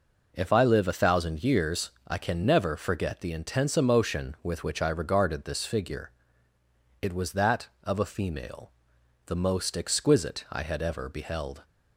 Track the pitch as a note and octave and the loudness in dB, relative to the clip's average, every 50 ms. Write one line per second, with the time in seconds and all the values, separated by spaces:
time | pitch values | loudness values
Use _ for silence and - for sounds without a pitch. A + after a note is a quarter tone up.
0 | _ _ _ _ _ _ _ - F#2 - G#2 A2+ C3 B2+ A2+ A2 F#2+ F2+ F2 - | _ _ _ _ _ _ _ -6 0 4 4 6 6 6 6 4 4 2 0 2
1 | G2+ F2+ F2+ F2+ E2+ E2 D#2+ D#2+ - C3 C#3 G2 D#2+ D#2 F2 - - - _ _ | 4 4 4 4 2 -2 -4 -2 0 2 2 2 2 2 -2 -4 -4 -8 _ _
2 | _ - - F2+ - - F2+ E2+ F2 A#2+ E3 E3 F#2+ E2 D2+ - - - F2+ D2 | _ -8 -8 -6 -4 -4 -2 0 2 4 4 4 2 0 -4 -4 -2 -2 -2 0
3 | F2+ D2+ - _ - F2 E2 D#2 D#2+ - - C3 C3+ D3 - E3 C3+ B2 A#2+ A#2 | -2 -4 -4 _ -6 -6 -6 -6 -8 -2 -2 0 0 2 2 2 4 6 4 4
4 | A2 - - D#2 C2+ C2+ D2+ _ - F2 E2+ - - D#2+ D2+ - E2+ D#2+ D#2+ E2+ | 4 2 -2 -4 -6 -6 -10 _ -4 -4 -4 -2 -4 -6 -2 0 -2 0 0 -2
5 | E2 D2+ F#2+ G2 G2 E2+ D#2 C#2+ - - C#2+ - - - - A2 F2+ - D2+ C2 | -2 2 2 4 4 2 0 -4 -6 -8 -6 -6 -6 -2 -2 -4 -2 -4 -8 -10
6 | - - _ _ _ _ _ _ _ _ _ _ _ _ _ _ _ _ _ _ | -10 -16 _ _ _ _ _ _ _ _ _ _ _ _ _ _ _ _ _ _
7 | - G2 F2 F2+ F#2 - - G2 G2+ A2 - - - - _ _ _ - G2 G2 | -6 -4 -2 -4 -4 -2 0 2 2 2 2 0 -4 -16 _ _ _ -4 0 0
8 | G2+ - - - G2 F2+ D#2 C2+ B1 - - - - - _ _ _ _ _ _ | 0 -2 -2 -4 -4 -4 -4 -6 -8 -10 -12 -14 -16 -20 _ _ _ _ _ _
9 | _ _ _ _ _ - F2+ F2 F2+ F#2 F#2 F#2 - - - F2 E2 - - - | _ _ _ _ _ -4 -2 0 2 2 2 0 -2 -4 -6 -6 -4 -2 -4 0
10 | - D3 D3+ A2 D#2 C#2 - - - - - - D2 D2+ D#2+ D2 D#2+ E2 D#2 - | 4 4 4 4 4 -2 -8 -10 -12 -8 -8 -8 -4 -4 -4 -2 -2 -4 -4 -4
11 | - D2 - D2 C#2+ - E2 D#2+ D2 C2+ C#2 - - _ _ _ _ _ _ | -8 -8 -8 -10 -6 -6 -6 -4 -4 -6 -10 -12 -18 _ _ _ _ _ _